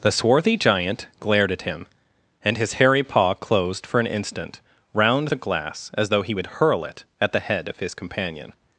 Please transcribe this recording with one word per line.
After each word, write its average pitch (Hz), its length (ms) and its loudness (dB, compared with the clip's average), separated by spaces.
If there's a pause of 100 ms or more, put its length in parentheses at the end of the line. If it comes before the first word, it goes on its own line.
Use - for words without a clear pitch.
The 107 100 2
swarthy 156 460 2
giant 95 500 2 (120)
glared 104 320 2
at 90 100 -4
him, 82 240 -8 (580)
and 110 140 0
his 110 160 -2
hairy 135 300 4
paw 98 320 2
closed 95 500 -2
for - 140 0
an 113 80 0
instant 90 520 -6 (340)
round 123 360 2
the 147 100 -2
glass 87 640 -6
as 107 120 0
though 104 120 2
he 107 140 -4
would 95 140 -4
hurl 123 380 0
it - 200 -14 (160)
at 104 120 0
the 104 60 0
head 92 300 -2
of - 100 -10
his 90 160 -6
companion. 85 580 -8 (260)